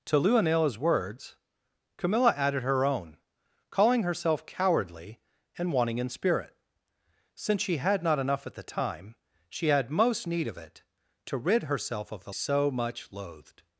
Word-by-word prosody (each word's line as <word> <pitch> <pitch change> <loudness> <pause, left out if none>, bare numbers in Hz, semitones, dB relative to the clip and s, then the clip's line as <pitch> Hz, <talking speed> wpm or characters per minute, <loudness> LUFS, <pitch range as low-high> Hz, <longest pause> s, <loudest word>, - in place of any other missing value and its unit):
To 150 - +3
Leonela's 160 - +3
words 120 - -1 0.6
Camilla 230 +7 +4
added 140 -2 0
her 135 0 +2
own, 110 - -2 0.5
calling 230 +3 +4
herself 170 -3 -1
cowardly 105 - -1 0.4
and 175 0 -2
wanting 120 -3 +1
in 125 +1 -2
spirit, 180 +7 -1 0.8
since 210 -2 -1
she 175 -4 0
had 195 +8 +1
not 160 -4 +2
enough 140 +1 -1
at - - -11
the - - -10
time 105 +5 -5 0.3
she 160 - -3
had 140 -3 +3
most 220 +3 +2
need 170 -1 -2
of - - -7
it 80 -2 -16 0.4
to 135 - -3
rid 190 - +2
herself 125 -7 -4
of 100 -5 -9
the 100 - -11
so 145 +7 +1
much 120 -4 -5
loathed. 85 -6 -13
140 Hz, 155 wpm, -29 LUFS, 120-175 Hz, 0.8 s, Camilla